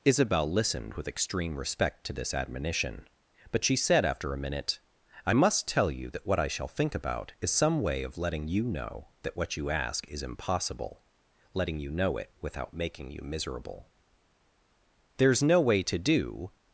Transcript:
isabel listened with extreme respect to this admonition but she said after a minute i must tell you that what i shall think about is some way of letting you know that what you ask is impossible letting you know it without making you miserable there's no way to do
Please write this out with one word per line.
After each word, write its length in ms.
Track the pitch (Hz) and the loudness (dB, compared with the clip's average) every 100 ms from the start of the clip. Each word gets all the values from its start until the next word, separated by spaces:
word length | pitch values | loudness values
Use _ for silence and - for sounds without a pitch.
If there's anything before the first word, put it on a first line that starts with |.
isabel 480 | 139 131 117 85 76 | 4 4 4 4 4
listened 440 | 92 113 67 55 | 2 2 -2 -6
with 120 | - - | -6 -6
extreme 480 | - - 92 85 | -4 -2 -2 -2
respect 480 | 71 - - - - | -4 -6 0 -2 -2
to 80 | - | -8
this 200 | 67 62 | -6 -2
admonition 720 | 69 65 62 78 82 64 52 - _ _ _ - | -2 -4 -4 -2 -2 -4 -6 -16 _ _ _ -4
but 120 | 117 | -2
she 120 | - | 2
said 280 | 135 - 170 | 0 4 4
after 300 | 82 67 71 | 4 -2 -4
a 100 | 69 | -2
minute 360 | 69 71 - - _ _ _ - - | -2 -4 -4 -8 _ _ _ -6 2
i 80 | |
must 340 | 113 190 - - | 4 4 2 0
tell 240 | - 95 | 2 2
you 180 | 64 62 | 0 -8
that 140 | - 98 | -8 0
what 140 | 92 | 0
i 80 | 73 | 0
shall 220 | - 67 | -4 -6
think 260 | - 151 87 | -2 -2 -2
about 380 | 67 58 - - | -4 -4 -8 -6
is 100 | - | -2
some 300 | - 156 165 | 2 2 4
way 220 | 95 67 | 0 -2
of 140 | 65 85 | -4 -4
letting 300 | 85 80 78 | -2 -2 0
you 160 | 92 | 0
know 460 | 123 78 57 60 - _ | 0 -2 -4 -10 -16 _
that 120 | - - | -8 -4
what 220 | 85 - | -4 -2
you 120 | 71 | -2
ask 380 | 76 60 - - | -2 -2 -6 -8
is 160 | 73 | -8
impossible 800 | 67 60 - 90 - - - - _ _ _ _ _ | -8 -6 -2 -2 -2 -6 -8 -10 _ _ _ _ _
letting 280 | 95 85 78 | -2 -2 -2
you 100 | 71 | -4
know 260 | 80 95 62 | 0 2 0
it 160 | 50 _ | -6 _
without 340 | 76 69 62 | -8 -6 -8
making 380 | 82 85 - 65 | -4 -4 -4 -10
you 80 | 71 | -8
miserable 680 | - 78 - 62 50 50 - _ _ _ _ _ _ _ _ _ _ _ _ - | -6 -4 -4 -6 -8 -14 -16 _ _ _ _ _ _ _ _ _ _ _ _ 4
there's 260 | 131 123 | 6 6
no 160 | 147 180 | 6 6
way 240 | 131 101 | 6 4
to 140 | - 90 | 2 -2
do 540 | 107 156 64 53 92 _ _ | 2 2 2 -6 -10 _ _